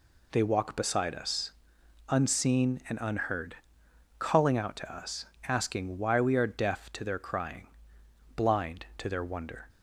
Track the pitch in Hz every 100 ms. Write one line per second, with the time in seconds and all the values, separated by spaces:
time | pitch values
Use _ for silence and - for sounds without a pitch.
0 | _ _ _ 117 107 107 - - - 104
1 | 87 - - - - - - _ - -
2 | - 135 135 - 131 127 127 127 - 113
3 | 113 107 - 90 85 - - - - -
4 | _ - - 165 151 123 104 - - -
5 | - - - - - 127 - 104 92 92
6 | 107 117 123 131 117 - 104 95 - -
7 | 107 95 - 95 82 - - - - -
8 | - - - - 113 107 82 90 - -
9 | 101 92 87 90 82 80 - _